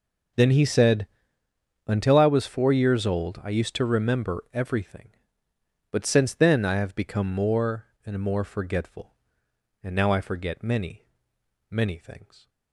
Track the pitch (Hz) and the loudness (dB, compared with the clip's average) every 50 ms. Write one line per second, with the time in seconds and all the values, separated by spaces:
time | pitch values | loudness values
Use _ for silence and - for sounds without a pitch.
0 | _ _ _ _ _ _ _ - 120 131 131 143 147 131 - - 120 117 113 107 | _ _ _ _ _ _ _ 2 4 4 4 4 2 2 4 4 4 4 4 0
1 | 101 _ _ _ _ _ _ _ _ _ _ _ _ _ _ _ _ - 107 107 | -2 _ _ _ _ _ _ _ _ _ _ _ _ _ _ _ _ -2 -2 0
2 | - 135 139 151 151 151 143 135 - - - 127 127 135 139 131 127 127 127 117 | 2 4 6 6 6 6 4 0 -2 -2 -4 0 0 2 2 4 2 2 2 2
3 | 104 107 90 87 85 85 101 - - 104 104 110 113 - _ - 131 117 117 110 | 0 -2 -2 -2 -4 -6 -8 -10 -8 -4 -2 -2 -2 -2 _ -4 -2 0 0 0
4 | 107 117 127 127 113 95 87 - - _ - 120 127 - 131 113 101 _ - - | 0 0 -2 -2 -2 -6 -6 -8 -10 _ -6 -6 -4 -2 -4 -4 -4 _ -16 -20
5 | - - _ _ _ _ _ _ _ _ _ _ _ _ _ _ _ _ - 104 | -20 -20 _ _ _ _ _ _ _ _ _ _ _ _ _ _ _ _ -6 -4
6 | - - - 143 135 120 - _ 160 170 156 123 104 92 95 101 101 98 - - | -4 2 2 2 2 2 0 _ 4 4 4 4 2 0 0 -2 -2 -4 -4 -8
7 | 98 - - 104 98 95 92 95 101 107 110 113 117 113 113 110 - _ _ _ | -8 -4 -4 -4 -4 -2 -2 -2 -2 0 0 -2 -2 -4 -6 -10 -14 _ _ _
8 | _ 107 101 98 98 101 98 101 101 - - 104 95 87 95 87 85 _ _ - | _ -10 -8 -6 -4 -2 -2 -2 -4 -4 -6 -8 -6 -4 -4 -4 -4 _ _ -20
9 | - _ _ _ _ _ _ _ _ _ _ _ _ _ _ _ - 95 90 95 | -20 _ _ _ _ _ _ _ _ _ _ _ _ _ _ _ -12 -6 -2 0
10 | 98 101 98 92 - - 98 90 87 85 85 _ - 113 120 113 95 80 - _ | 2 2 2 0 -2 -6 -8 -6 -6 -8 -8 _ -6 -4 -4 -4 -4 -8 -12 _
11 | _ _ _ _ _ _ _ _ _ _ _ _ _ _ 101 110 113 101 85 82 | _ _ _ _ _ _ _ _ _ _ _ _ _ _ -4 -4 -4 -4 -6 -10
12 | _ - 113 107 104 _ _ _ _ _ _ _ _ _ | _ -20 -20 -20 -20 _ _ _ _ _ _ _ _ _